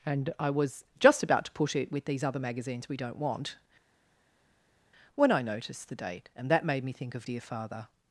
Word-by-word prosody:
And 145 +2 -1
I 145 - +1
was 140 -1 0 0.2
just 285 +2 +9
about - - +3
to - - -8
put 150 -2 0
it 135 - -1
with 140 -1 -4
these 145 -1 -3
other 140 0 -1
magazines 125 0 -6
we 140 - -5
don't 120 -3 -7
want, 145 -1 -4 1.6
when 285 -2 +7
I - - +5
noticed 110 -1 -7
the - - -9
date, - - -9
and 125 +5 -6
that 165 +1 +6
made 135 -4 0
me 130 0 -5
think 130 -2 -10
of 120 -3 -9
dear 120 0 -6
father. 110 -1 -9
135 Hz, 205 wpm, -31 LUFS, 125-145 Hz, 1.6 s, just